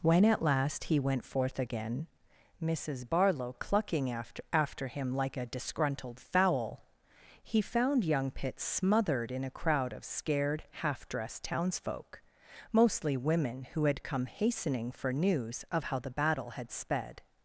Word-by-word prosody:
When 170 +5 +7
at 220 0 +5
last 140 -2 +2
he 155 -3 +3
went 135 -2 0
forth 130 0 -2
again, 120 +3 -3 0.5
Missus 155 -6 -1
Barlow 150 -5 +2
clucking 170 - 0
after 115 -1 -7
after 150 -4 +1
him 130 -1 -4
like 135 0 -1
a 125 - -2
disgruntled 130 0 -2
fowl, 185 +6 +1 0.6
he 220 - +2
found 245 +4 +2
young 135 -5 +1
Pitt 130 -1 -6
smothered 185 - +3
in 130 +1 -3
a 135 - -5
crowd 140 -4 0
of - - -11
scared, 145 0 0 0.2
half 145 -5 -2
dressed 110 +2 -5
townsfolk 180 +2 -3 0.5
mostly 220 -10 +5
women 130 -2 0
who 155 -3 +1
had 145 -2 +2
come 130 -3 -2
hastening 150 - -1
for 130 0 -3
news 140 - 0
of 165 -2 0
how 135 -3 -2
the 135 - -7
battle 135 -2 0
had 125 -3 -8
sped. - - -2
140 Hz, 150 wpm, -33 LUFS, 130-165 Hz, 0.6 s, When